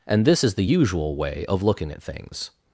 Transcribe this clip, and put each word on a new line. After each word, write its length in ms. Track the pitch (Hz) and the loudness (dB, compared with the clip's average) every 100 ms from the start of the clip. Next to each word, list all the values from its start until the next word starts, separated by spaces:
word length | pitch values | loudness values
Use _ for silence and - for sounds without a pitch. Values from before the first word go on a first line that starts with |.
| - | 2
And 180 | 107 | 2
this 180 | 113 170 | 4 4
is 120 | 123 | 2
the 100 | 101 | 0
usual 540 | 98 175 117 90 76 71 | 2 2 2 0 -2 -4
way 280 | 71 73 - | -4 -6 -4
of 180 | 95 | 0
looking 280 | 104 104 78 | 2 0 -4
at 120 | 76 | -8
things. 480 | - - - - - _ _ | -12 -12 -14 -14 -16 _ _